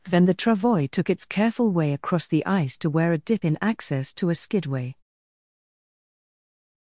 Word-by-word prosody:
Then 175 0 +5
the 185 0 +3
travoy 225 - +1
took 180 +6 -2
its 190 - 0
careful 225 +3 +1
way 160 -5 0
across 155 +3 -2
the 155 -3 0
ice 175 -10 0
to 165 - -1
where 165 +2 +2
a - - +1
dip 190 +5 -2
in 155 -2 0
access 150 - -1
to 185 - -1
a 170 - +1
skidway. 135 - -2
170 Hz, 165 wpm, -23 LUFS, 150-200 Hz, -, Then